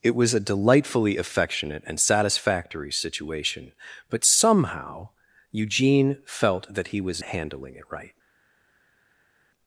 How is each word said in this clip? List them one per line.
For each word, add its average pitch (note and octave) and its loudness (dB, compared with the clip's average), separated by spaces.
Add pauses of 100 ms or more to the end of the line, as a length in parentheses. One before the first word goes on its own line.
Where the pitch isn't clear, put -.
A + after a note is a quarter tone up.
It A#2+ 0
was A#2+ 2
a A2+ 2
delightfully G#2+ 2
affectionate E2 -4
and D#2 -8
satisfactory F#2+ 0
situation, D2+ -6 (360)
but - -2
somehow G#2+ 2 (420)
Eugene C3+ 4
felt G2+ -2
that F#2+ -4
he G2+ -4
was F2+ -4
handling D2 -8
it C2+ -20
right. - -14 (1500)